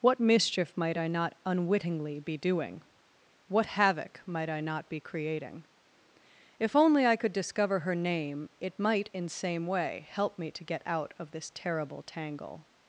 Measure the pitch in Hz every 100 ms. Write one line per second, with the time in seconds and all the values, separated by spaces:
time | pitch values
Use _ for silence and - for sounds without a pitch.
0 | 240 254 226 226 - - 165 - 165 165
1 | 165 170 170 - 190 180 175 202 170 160
2 | 151 147 151 156 180 180 113 87 - _
3 | _ _ _ _ _ 196 214 190 202 156
4 | - - - 170 160 156 156 156 - 160
5 | - 165 151 156 135 117 - _ _ _
6 | _ _ _ - - _ 220 285 320 294
7 | 247 226 220 196 - - 202 190 160 175
8 | 175 170 147 143 151 _ 185 - 208 214
9 | 202 185 170 - 180 170 170 190 151 87
10 | 147 - 202 - 160 - 160 160 - 165
11 | 147 - 156 160 - - 180 160 143 143
12 | - 170 156 147 69 85 156 _